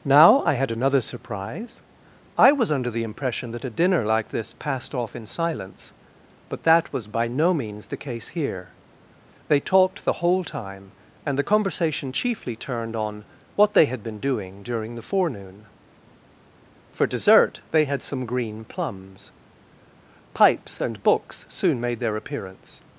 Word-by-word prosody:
Now 150 - +8
I 145 - +4
had 135 -1 -1
another 135 +4 +2
surprise; 115 - -7 0.5
I - - +8
was 250 - +1
under 130 -4 0
the 115 0 -2
impression 115 +1 -4
that 120 +3 -7
a - - -2
dinner 170 - +2
like 110 0 0
this 110 - -5
passed 135 -1 -4
off 120 -4 -3
in 115 -2 -8
silence, 110 - -4 0.6
but - - -7
that 165 0 +4
was 115 - -3
by 115 +2 -1
no 155 +9 +2
means 105 - -4
the - - -5
case 120 -5 -6
here. 95 - -4 0.8
They 145 -2 +5
talked 190 +3 +2
the - - 0
whole 180 +2 +3
time, 100 - -9 0.3
and 140 -2 -1
the 140 - +2
conversation 175 -10 0
chiefly 215 - -2
turned 115 -2 -5
on 105 -1 -4 0.3
what 210 +1 +5
they - - +7
had 130 -4 -5
been 110 -1 -7
doing 100 -7 -3
during 115 0 -4
the 115 - -8
forenoon. 110 - -3 1.3
For - - +2
dessert - - +4
they 155 -1 +5
had 140 -1 -3
some 130 -2 -4
green 115 -3 -4
plums. 95 - -8 1.0
Pipes - - +3
and - - -4
books - - +1
soon - - +1
made 120 -1 -3
their 110 -3 -1
appearance. 95 -3 -8
120 Hz, 160 wpm, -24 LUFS, 110-155 Hz, 1.3 s, Now